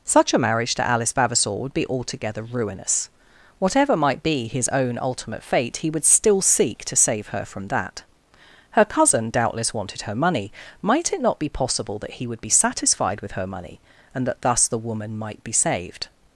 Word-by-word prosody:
Such 310 +1 +4
a - - +4
marriage 115 +2 0
to - - -1
Alice 120 -1 +1
Vavasor 120 -3 +2
would 130 +7 -8
be - - -2
altogether 115 -4 -6
ruinous. 110 -4 -2 0.5
Whatever 270 +8 +2
might 140 -4 0
be 145 -8 -1
his 120 +1 -1
own 130 -3 -1
ultimate 125 -4 -7
fate 120 - -2
he 160 - -4
would 155 -1 -3
still 200 +3 +7
seek - - +3
to - - -6
save 105 -2 +4
her - - -7
from 100 -2 -13
that. - - -5 0.7
Her 220 -2 +5
cousin, 300 - +3
doubtless, 115 -1 -1
wanted 105 -4 -8
her 105 - -8
money. 145 - -1 0.3
Might 275 - +1
it 415 - -3
not 215 -4 0
be 150 - -4
possible 125 -6 -3
that - - -12
he 125 - -9
would 115 -1 -10
be 110 - -11
satisfied 230 - +3
with 100 - -12
her 95 - -6
money, 95 -1 -13 0.3
and 130 -1 -3
that - - -5
thus 120 -3 +4
the 120 - -5
woman 110 -1 -8
might 110 -1 -11
be 115 - -12
saved? 110 - 0
120 Hz, 195 wpm, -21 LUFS, 110-155 Hz, 0.7 s, still